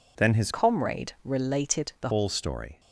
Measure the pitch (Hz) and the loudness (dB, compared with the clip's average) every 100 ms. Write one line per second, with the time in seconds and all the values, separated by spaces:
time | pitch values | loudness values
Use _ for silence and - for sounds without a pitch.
0 | _ - 110 110 104 - 226 214 110 - | _ 2 4 4 2 2 2 4 -2 -4
1 | - - - 135 131 139 143 - 147 _ | -8 -12 -4 -2 0 -2 -2 -2 -4 _
2 | 120 107 101 - - 60 57 - _ | -2 0 0 -2 -6 -8 -10 -16 _